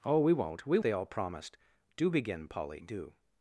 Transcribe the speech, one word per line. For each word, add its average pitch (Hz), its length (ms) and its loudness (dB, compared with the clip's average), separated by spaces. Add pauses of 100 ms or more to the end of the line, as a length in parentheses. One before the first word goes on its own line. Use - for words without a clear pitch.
"Oh, 147 140 4
we 156 160 6
won't; 85 320 -2
we!" 170 160 4
they 113 100 2
all 95 140 0
promised. 90 500 -6 (400)
"Do 175 140 0
begin, 107 360 -2
Polly, 76 360 -6
do." 85 320 -10 (260)